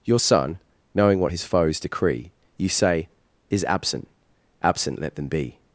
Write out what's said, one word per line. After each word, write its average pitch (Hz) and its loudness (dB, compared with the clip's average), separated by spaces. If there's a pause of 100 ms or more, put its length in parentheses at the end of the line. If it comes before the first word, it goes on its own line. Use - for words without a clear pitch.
Your 117 2
son, 82 2 (340)
knowing 98 4
what 87 0
his 87 -6
foes 82 2
decree, 71 -4 (260)
You 95 0
say, 87 0 (420)
is 98 0
absent: 73 -4 (540)
absent - -2
let 78 -8
them 71 -6
be. 69 -6 (140)